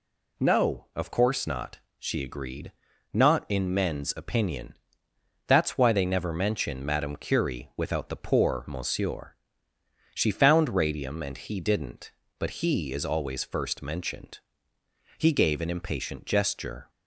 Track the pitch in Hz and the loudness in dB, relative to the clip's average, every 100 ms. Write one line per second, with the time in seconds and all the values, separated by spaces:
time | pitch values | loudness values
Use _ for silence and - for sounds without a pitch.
0 | _ _ _ _ 139 220 123 65 _ 80 | _ _ _ _ 2 4 2 -2 _ -6
1 | 82 - 123 135 - 64 53 - _ _ | -4 2 2 2 -4 -4 -6 -12 _ _
2 | - 78 65 69 65 65 - _ _ _ | -6 -4 -4 -6 -6 -8 -12 _ _ _
3 | _ 104 131 156 - 101 92 95 92 73 | _ 4 4 4 0 0 2 0 0 -2
4 | 71 - - 120 101 67 58 - _ _ | -6 -8 -4 -2 -2 -4 -8 -16 _ _
5 | _ _ _ _ - 139 - - 123 104 | _ _ _ _ 4 4 4 2 4 4
6 | 92 92 85 82 101 110 - 67 69 73 | 2 0 0 0 0 -2 -4 -4 -2 0
7 | 73 73 - 131 80 62 65 - 82 78 | -2 -6 0 2 2 -4 -8 -6 -2 -2
8 | - 80 - 127 85 64 60 67 62 - | -2 -8 2 4 4 0 -4 -6 -4 -2
9 | 98 57 - _ _ _ _ _ _ _ | -2 -4 -10 _ _ _ _ _ _ _
10 | _ - 110 - 139 160 143 95 78 73 | _ -2 -2 4 6 6 4 2 2 0
11 | 67 78 71 69 - 101 95 101 64 - | -4 -4 -6 -8 -6 -2 0 0 -2 -8
12 | - _ _ _ 82 - 170 123 71 69 | -18 _ _ _ -6 -2 0 0 0 -4
13 | 78 80 69 67 - 82 69 - 69 82 | -2 -2 -2 -6 -4 -4 -4 -6 -4 -4
14 | - - - - _ _ _ _ _ _ | -6 -10 -14 -20 _ _ _ _ _ _
15 | _ _ 160 139 85 73 82 87 - 69 | _ _ 2 4 2 2 -2 -4 -4 -4
16 | - - - 101 - - 64 58 - _ | -4 -10 0 2 2 -4 -8 -10 -14 _